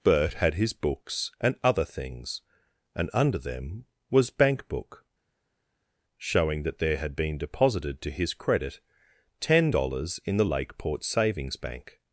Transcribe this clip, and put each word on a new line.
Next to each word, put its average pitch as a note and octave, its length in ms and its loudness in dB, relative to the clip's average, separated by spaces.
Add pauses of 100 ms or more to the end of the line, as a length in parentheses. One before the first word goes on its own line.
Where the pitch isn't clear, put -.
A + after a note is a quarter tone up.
Bert D2+ 320 4
had D#2+ 200 2
his G#2+ 180 0
books - 640 -4
and B2+ 240 0
other B2 220 2
things, B1+ 560 -10 (540)
and F2 180 -2
under A#2+ 240 2
them C2+ 480 -8 (240)
was C3 200 6
bank C#3 380 2
book, - 380 -8 (1120)
showing D#2 460 0
that D#2+ 140 -4
there D#2+ 180 2
had D2 200 -6
been D#2 220 -2
deposited D#2+ 640 -2
to - 100 -6
his E2+ 220 -2
credit C#2 480 -2 (580)
ten D#3+ 320 4
dollars C2+ 560 0
in G2 140 0
the G#2+ 80 4
Lakeport D2 600 -2
Savings D#2 520 -2
Bank. - 440 -12 (140)